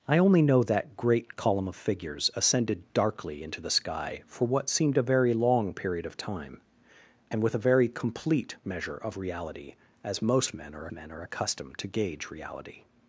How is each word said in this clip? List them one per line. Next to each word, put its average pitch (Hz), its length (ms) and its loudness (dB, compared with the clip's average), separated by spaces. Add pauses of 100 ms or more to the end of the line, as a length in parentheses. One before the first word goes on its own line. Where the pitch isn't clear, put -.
I 147 100 4
only 185 240 8
know 135 220 8
that - 360 -2
great 117 400 2
column 98 300 2
of 87 80 -6
figures 82 600 -2
ascended 110 580 0
darkly 82 500 -2
into 80 180 -10
the 80 80 -8
sky 76 580 -4
for - 200 -2
what 135 220 -2
seemed 147 280 2
a 131 60 4
very 127 300 4
long 113 400 2
period 87 320 -4
of 80 120 -10
time, 73 440 -8 (680)
and 110 140 0
with 113 100 2
a 117 60 -2
very 127 300 6
complete 123 760 -2
measure 82 340 -8
of 107 200 -8
reality 85 580 -8 (280)
as 101 180 -4
most 120 320 2
men 76 200 -14
are 76 180 -12
men 80 200 -12
are 80 140 -12
accustomed - 560 -6
to - 80 -8
gauge 95 440 -4
reality. 73 520 -12 (260)